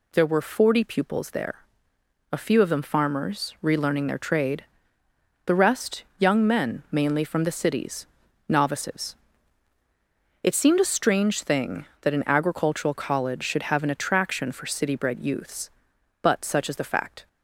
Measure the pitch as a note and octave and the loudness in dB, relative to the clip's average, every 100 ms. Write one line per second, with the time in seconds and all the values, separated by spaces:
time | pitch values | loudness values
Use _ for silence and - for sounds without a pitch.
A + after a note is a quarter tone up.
0 | _ - D#3 D#3 - - A3 A3+ A3 - | _ 2 2 2 -2 4 4 4 0 -4
1 | C#3+ - - - - - _ _ _ _ | -2 -4 -4 -6 -8 -10 _ _ _ _
2 | _ _ _ D3+ - A3 F#3 D3 - D#3 | _ _ _ -8 2 4 4 0 0 0
3 | D3 C#3+ E3 G3+ - - D#3 D3+ D3 C#3+ | 2 0 -4 -8 -10 -4 0 0 0 -2
4 | C#3+ C3+ - D#3+ C3+ D3+ - _ _ _ | -2 -6 -2 0 0 -4 -10 _ _ _
5 | _ _ _ _ - F3+ G3 - - - | _ _ _ _ 0 4 4 4 -6 -12
6 | - _ F#3 G#3+ G#3+ A3+ C3 D3 - D3+ | -18 _ 4 4 4 2 0 -4 -4 0
7 | D3 D3 D3+ E3 E3 - E3+ C#3+ - - | 2 0 0 0 -2 0 -2 -2 -8 -12
8 | - _ _ _ - D#3 C#3+ D3 - - | -16 _ _ _ 0 2 2 0 -8 -10
9 | - - _ _ _ _ _ _ _ _ | -12 -14 _ _ _ _ _ _ _ _
10 | _ _ _ _ - - C#4+ F4+ F#4+ - | _ _ _ _ -2 2 4 4 2 2
11 | - G3 G#3 - - C#3 B2 F2+ - _ | 2 2 2 -2 -2 -2 -2 -8 -12 _
12 | D3 C#3+ - C#3+ E3+ - D#3 D#3 D3+ C#3+ | -2 -2 2 2 2 0 -2 0 -4 -4
13 | - C#3 C3 B2+ - D3+ - D3 D3 C#3+ | -4 -2 -2 -4 -4 -4 -2 -2 0 -4
14 | - F#3+ F#3+ - C3 - - - C#3+ C3+ | 0 0 0 -4 -6 -8 -10 -4 -4 -2
15 | C3 B2 D3 C3+ - - - _ _ _ | -2 -2 -4 -4 -8 -12 -12 _ _ _
16 | _ _ E3 - - D3+ - C#3+ - - | _ _ 2 2 0 -2 -2 -8 -2 -2
17 | - - - _ | -4 -18 -20 _